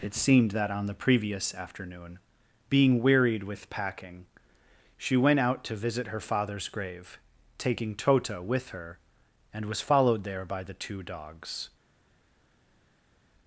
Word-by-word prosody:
It 100 +1 -7
seemed 125 -4 +6
that 105 -1 -1
on 100 0 -3
the 100 - -6
previous 105 -7 +1
afternoon, 90 -1 -12 0.5
being 130 -4 +6
wearied 125 -5 +5
with 100 0 -10
packing, 95 -3 -8 0.7
she 130 - -1
went 140 +3 +6
out 125 0 +1
to 110 - -5
visit 120 +2 -4
her 110 - -6
father's 105 -2 -3
grave, 90 -4 -10 0.4
taking 115 -3 -2
Tota 125 -3 +1
with 125 +7 -3
her, 85 -2 -12 0.5
and 110 0 -7
was 110 - -3
followed 125 -8 +4
there 95 -2 -7
by 95 +1 -6
the 95 - -12
two 95 +1 -9
dogs. 80 -2 -10
105 Hz, 140 wpm, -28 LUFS, 95-125 Hz, 0.7 s, seemed